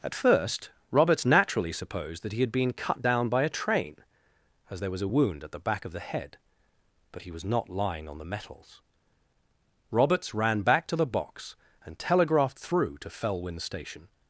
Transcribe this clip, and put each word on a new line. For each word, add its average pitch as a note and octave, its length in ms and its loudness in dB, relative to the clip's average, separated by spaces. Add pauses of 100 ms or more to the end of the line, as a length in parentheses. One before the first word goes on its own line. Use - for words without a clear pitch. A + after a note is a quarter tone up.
At - 120 -8
first - 560 2 (220)
Roberts D#3 340 4
naturally B2 460 4
supposed E2 520 -8
that G2+ 80 -4
he A2+ 80 -4
had B2 120 2
been B2+ 220 0
cut - 300 -4
down A#2+ 280 2
by B2+ 140 2
a D3+ 60 0
train, C3+ 480 -2 (720)
as F#2 100 -8
there F#2 120 -4
was F#2 100 -4
a G2 60 -2
wound G2 380 0
at D2 80 -12
the D2+ 80 -10
back G#2+ 260 -2
of E2+ 60 -8
the E2+ 80 -8
head; - 380 -8 (720)
but - 120 -14
he F2+ 80 -12
was E2 140 -10
not A2+ 240 -2
lying F#2 380 -4
on D2 100 -12
the D#2 80 -12
metals. - 560 -12 (1080)
Roberts C#3+ 420 2
ran G#2+ 280 2
back C3 260 4
to E3+ 80 -2
the D#3+ 100 2
box - 500 -6 (300)
and E2+ 120 -14
telegraphed D#3 600 2
through C3+ 380 0
to - 120 -10
Felwyn F2+ 500 -4
Station. - 500 -10 (200)